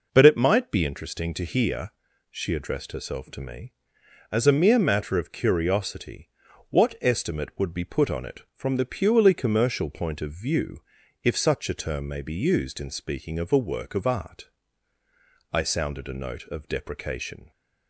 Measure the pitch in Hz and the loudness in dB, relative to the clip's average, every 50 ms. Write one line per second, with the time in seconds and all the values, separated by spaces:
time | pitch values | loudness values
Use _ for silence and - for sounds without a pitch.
0 | _ _ _ 135 135 151 - 117 120 139 185 254 247 _ - 98 80 71 71 - | _ _ _ 10 10 10 8 8 4 4 4 4 2 _ 0 0 0 0 -2 -6
1 | 82 78 - - 85 85 82 - 87 85 - 127 120 85 64 58 78 104 _ _ | -10 -10 -6 -4 -4 -4 -2 -4 -6 -2 0 0 0 0 0 -4 -6 -10 _ _
2 | _ _ _ _ _ _ - - - - 85 76 71 - 71 67 - - - 69 | _ _ _ _ _ _ -12 -8 -4 -2 -2 -4 -2 -4 -6 -6 -6 -10 -10 -10
3 | - - 73 65 65 - - - 69 62 58 60 101 127 _ _ _ _ _ _ | -6 -6 -8 -8 -8 -10 -10 -10 -8 -8 -10 -12 -12 -16 _ _ _ _ _ _
4 | _ _ - - - _ - 117 117 143 139 147 170 202 247 240 185 123 101 104 | _ _ -20 -20 -10 _ -2 2 2 4 4 4 4 4 4 4 4 2 2 0
5 | - - 98 90 82 - - - - 113 95 85 82 87 95 104 98 - - - | 0 0 0 0 0 -2 -8 -2 0 2 2 2 2 2 0 0 -2 -6 -12 -12
6 | - - 55 50 - _ _ _ _ - - - - _ - 151 220 240 - - | -12 -12 -14 -14 -18 _ _ _ _ -20 -20 -20 -18 _ 4 4 4 4 0 0
7 | - 170 82 - - - 80 76 73 - _ - 98 85 85 87 85 _ - - | 2 2 2 2 -2 -4 -4 -4 -4 -6 _ -2 -2 -2 -2 -6 -6 _ 2 0
8 | 147 - 78 64 64 - - - - _ _ _ - 135 135 123 127 _ - - | 2 2 0 -4 -4 -8 -12 -14 -20 _ _ _ -2 -2 0 0 -2 _ -2 0
9 | 190 208 233 233 208 196 175 - - 113 107 110 120 127 - - 87 73 - - | 2 4 4 6 6 6 4 4 0 2 4 4 2 2 0 -2 -4 -4 -2 -4
10 | 87 80 76 - 80 73 73 87 107 135 165 139 - 50 - - _ _ _ _ | -4 -4 -2 -4 -6 -8 -6 -6 -4 -2 0 0 -2 -2 -8 -16 _ _ _ _
11 | _ _ _ _ _ 120 - - - 156 143 - - - 87 - - 82 78 71 | _ _ _ _ _ 0 0 4 2 2 2 2 -2 -6 -6 -4 -4 -4 -4 -2
12 | 71 71 71 73 69 71 78 87 123 170 190 113 67 64 - - 71 69 - - | -4 -4 -6 -6 -6 -6 -6 -2 0 2 2 2 0 -4 -8 -8 -8 -8 -8 -10
13 | _ - 73 67 - - 82 82 87 - 143 139 120 85 65 57 60 - - 101 | _ -6 -6 -6 -6 -6 -4 -4 0 2 2 2 2 0 -6 -6 -6 -4 -6 -2
14 | 95 127 127 107 - - - - - _ _ _ _ _ _ _ _ _ _ _ | -2 0 -2 -2 -6 -10 -14 -20 -20 _ _ _ _ _ _ _ _ _ _ _
15 | _ _ _ _ _ _ _ _ _ _ - 80 80 - - 85 78 73 71 67 | _ _ _ _ _ _ _ _ _ _ -2 -2 -2 0 -2 -2 -2 -2 -4 -6
16 | 65 69 65 65 67 64 60 - - - - 78 - _ 69 65 - - - - | -8 -8 -8 -6 -6 -6 -8 -10 -10 -10 -10 -10 -6 _ -6 -6 -4 -8 -10 -8
17 | - 76 65 60 - - - - - - _ _ _ _ _ _ _ | -6 -8 -6 -6 -8 -12 -12 -16 -20 -20 _ _ _ _ _ _ _